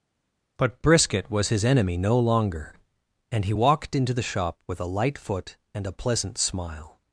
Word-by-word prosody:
But 125 - -1
Brisket 145 - +5
was 105 -1 0
his 115 -1 0
enemy 110 -10 +3
no 110 +7 +2
longer, 110 - 0 0.6
and 105 -4 -2
he 105 - -1
walked 145 +8 +2
into 125 -2 0
the 125 - -2
shop - - -4
with - - -7
a 90 0 -5
light 130 +9 -1
foot 95 -4 -7 0.2
and 105 -2 -7
a 100 - -6
pleasant 100 -2 -3
smile. 80 -5 -3
105 Hz, 175 wpm, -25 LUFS, 95-125 Hz, 0.6 s, Brisket